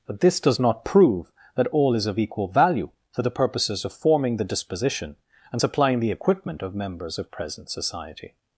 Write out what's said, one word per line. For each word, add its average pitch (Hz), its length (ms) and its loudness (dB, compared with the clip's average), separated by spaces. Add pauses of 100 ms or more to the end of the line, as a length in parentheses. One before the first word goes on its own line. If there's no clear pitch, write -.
But 104 140 -4
this 180 180 6
does 131 200 4
not 120 260 2
prove 120 460 2 (240)
that 127 120 2
all 139 280 2
is 107 100 -2
of 101 120 -2
equal 107 300 -2
value 131 420 2 (220)
for - 100 -4
the 120 100 0
purposes - 540 -2
of 95 80 -6
forming 139 440 2
the 107 60 -2
disposition 92 720 -4 (360)
and 120 100 -2
supplying 135 400 2
the 113 120 2
equipment 185 520 -2
of 95 120 -8
members 90 440 -6
of - 120 -8
present - 400 -10
society. - 640 -10 (240)